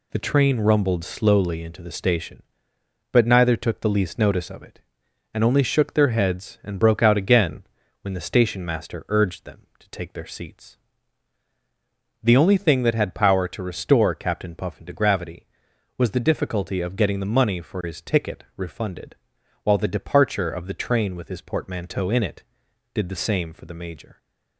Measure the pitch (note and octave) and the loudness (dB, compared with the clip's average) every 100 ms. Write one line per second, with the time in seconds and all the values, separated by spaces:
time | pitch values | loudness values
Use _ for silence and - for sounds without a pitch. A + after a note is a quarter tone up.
0 | _ - - C#3+ C#3 B2 G#2 G#2+ F#2+ F2 | _ -6 0 2 2 2 2 2 2 -2
1 | E2+ - G#2+ G#2 F2+ E2 E2+ F2 F2 - | -6 0 4 4 2 -4 -8 -12 -12 -4
2 | F#2+ E2+ - - _ _ _ _ _ _ | -2 -2 -4 -16 _ _ _ _ _ _
3 | _ B2 A2+ B2 B2 A#2 A#2+ - G#2+ G2+ | _ 2 4 4 4 2 -2 -2 0 0
4 | F#2+ - G#2 F#2 - F#2+ - _ _ _ | -2 0 0 0 -4 -14 -16 _ _ _
5 | _ _ _ A2 A2+ C#3 C3 - C#3+ - | _ _ _ 0 2 2 2 0 0 2
6 | C#3 A2+ G2 F2+ - - - G2 A2 A2 | 2 2 0 -2 -8 -16 -10 2 2 4
7 | A2+ G#2 G2+ A#2+ F2+ - _ _ _ _ | 2 2 4 4 4 -4 _ _ _ _
8 | G2 F#2 - B2 A#2 G2 F2 D#2+ - E2 | -8 -8 0 2 2 -2 -6 -8 -8 -12
9 | - G#2+ G2+ - - - _ _ _ - | -2 0 0 -2 -18 -20 _ _ _ -12
10 | F2 E2 E2 - F2 - - _ _ _ | -10 -10 -12 -12 -12 -14 -20 _ _ _
11 | _ _ _ _ _ _ _ _ _ _ | _ _ _ _ _ _ _ _ _ _
12 | _ _ A2 B2 F3 G3+ - C3 A#2+ A2+ | _ _ 4 6 6 4 4 2 2 0
13 | G2+ - G#2 F#2+ F2+ - F#2 - - C3 | -2 2 4 4 0 -6 -8 -8 2 4
14 | G2+ E2+ F#2 E2+ F2 E2 F#2 - D#2+ - | 4 0 -4 -4 -8 -8 -10 -8 -14 -2
15 | G#2 F#2+ E2+ F2 _ _ _ _ _ - | 0 0 -4 -14 _ _ _ _ _ -2
16 | A#2+ B2 A#2+ D3+ - G#2+ F#2 F#2 F2 F#2+ | 0 2 0 0 -2 -4 -2 -4 -4 0
17 | G#2 G2 G2 B2 A#2 F2+ E2 F#2 E2+ E2 | 0 0 0 2 0 -2 -8 -8 -8 -10
18 | - D3+ - D#2+ - - F#2 - G#2+ F2 | -2 -2 -2 -12 -16 -10 -10 -6 -6 -6
19 | - - _ _ _ _ - G#2 G2 F#2+ | -14 -20 _ _ _ _ 0 0 0 -4
20 | - C#3 C#3 - F2 - F2+ F#2 - A#2+ | 0 2 2 -2 -4 -6 -8 -10 -4 -2
21 | G2+ F2+ E2 F2+ - F#2 - F2+ F2 - | -2 -6 -8 -12 -6 -8 -6 -10 -6 -6
22 | F#2 A#2+ F#2 - _ _ _ _ _ - | -2 -2 -2 -8 _ _ _ _ _ -6
23 | F2+ F2+ - G2 E2 D#2+ E2 E2+ E2+ D#2+ | -6 -6 -4 -4 -4 -12 -14 -12 -10 -12
24 | - _ _ _ _ | -18 _ _ _ _